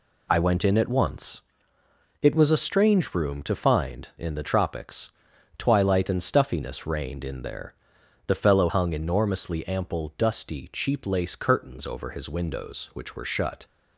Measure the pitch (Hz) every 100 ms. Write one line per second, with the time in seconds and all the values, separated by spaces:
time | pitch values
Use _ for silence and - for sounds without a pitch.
0 | _ _ _ 85 87 90 98 104 110 127
1 | 78 69 - - _ _ _ _ _ _
2 | _ _ 147 156 151 156 - 190 214 202
3 | - 87 73 71 - 98 139 113 65 60
4 | - - 82 76 73 110 87 60 - -
5 | - _ _ _ _ - - 107 98 95
6 | 95 92 - 143 135 82 64 - - 76
7 | 67 69 67 65 62 52 50 _ _ _
8 | _ _ - 98 104 98 87 95 87 78
9 | 80 92 107 95 - 82 - 95 92 85
10 | 78 - 113 - - 147 - - - 143
11 | 104 92 87 - - 127 - 64 65 58
12 | 64 - 71 80 85 60 50 - - 71
13 | - - - - 85 - - _ _